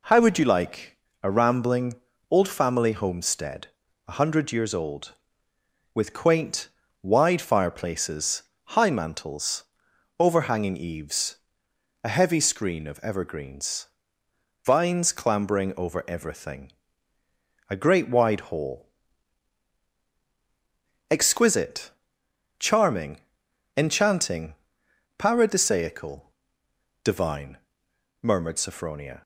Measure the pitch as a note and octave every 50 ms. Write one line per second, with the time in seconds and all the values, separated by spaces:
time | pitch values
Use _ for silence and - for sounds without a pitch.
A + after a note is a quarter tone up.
0 | _ - B3+ A#3+ A#3 A3+ F3+ - D3+ B2 G2 F2+ F2 - - - - - _ _
1 | _ _ _ _ - G2 G2 A#2 A#2+ A#2+ B2 B2+ A#2+ B2 B2 B2 B2 B2 A#2+ _
2 | _ _ _ _ _ _ D#3 F3+ G3 F#3+ - - C#3 B2+ B2 B2 A#2 A2+ G#2+ G2
3 | G#2 F#2+ F2 F2 F2 - - - D#2 C#2+ C2+ - - _ _ _ _ _ _ _
4 | _ - - - D3 D#3+ D3+ D#3 D3 - A#2 A#2 A2+ G#2+ - F2 D#2+ D2+ D2 D2
5 | - - - _ _ _ _ _ _ _ _ _ _ _ _ _ _ _ _ A#2
6 | G#2+ - - - - E3 E3 E3 D3+ - - - - _ _ _ _ _ _ _
7 | - F#2 G#2 B2+ D#3 F3 F3+ D#3+ - - A#2+ G2+ F#2 E2+ - - - F2 D#2+ -
8 | - - D#2 D2+ D2+ - - - _ _ _ _ _ - - A3+ A#3 G3 C#3+ G2+
9 | D#2+ D#2+ D2+ - - D#2+ C#2+ D2 - - - - _ _ _ _ _ _ _ _
10 | _ _ _ - E3+ F3+ E3 E3 C3+ - A#2+ A2 G#2 G2 F#2 - E2+ E2+ D#2+ D#2
11 | D2+ C#2+ - - - - - _ _ _ _ _ _ _ _ _ _ _ _ _
12 | - A2+ G2 E3+ F#3 E3+ E3+ D#3 C#3 - - - A2 F#2 E2+ D#2+ D#2 D2+ C#2+ -
13 | - A2 G2 F#2+ F2 - - D#2 C#2 C2+ C2+ D2 - - - - - _ _ _
14 | _ _ _ _ _ _ _ _ _ _ _ _ _ - C3 D#3 F3 F3 F3+ F3
15 | E3+ - - - - A#2+ G#2+ G#2 G#2 F#2 G#2 G2 F#2+ G2 - - F2+ E2+ - F2+
16 | - - F2 E2 - D#2+ D2 - - D2+ C#2 C2 C2+ C2 _ _ _ _ _ _
17 | _ _ _ _ _ _ _ _ _ _ _ _ _ _ G2+ F#2+ - D3+ F#3+ F3+
18 | C#3+ - A#2+ B2 A#2 A2 G#2+ - - - F2 D#2 C#2+ C2+ B1+ - _ _ _ _
19 | _ _ _ _ _ _ _ _ _ _ _ _ _ _ _ _ _ _ _ _
20 | _ _ _ _ _ _ _ _ _ _ _ _ _ _ _ _ _ _ _ _
21 | _ _ D#3+ - - - - - A#3 A3+ - G#2 - - - - - - _ _
22 | _ _ _ _ _ _ _ _ _ _ _ _ - - G#3 A3+ G#3+ F3 A#2 F2+
23 | D#2 C#2+ D2+ - _ _ _ _ _ _ _ _ _ _ _ C#3 D3+ D#3 - -
24 | G#3 G#3 G3 E3+ - - F2+ E2 D#2+ D#2 D#2 _ _ _ _ _ _ _ _ _
25 | _ _ _ - - G#3 A#3 A#3+ A#3 A3 - F3+ - - G#2+ F2 E2 D#2 - -
26 | - D2+ C#2 C#2 _ _ _ _ _ _ _ _ _ _ _ _ _ _ _ _
27 | _ G#2+ G2 - F2+ D#2+ D2 C#2+ C#2 C#2 C#2 _ _ _ _ _ _ _ _ _
28 | _ _ _ _ - A#2 G#2 F#2 E2 E2 D#2+ - - F#2+ - - F2 D#2+ D2+ D2
29 | C#2+ C2+ B1 - _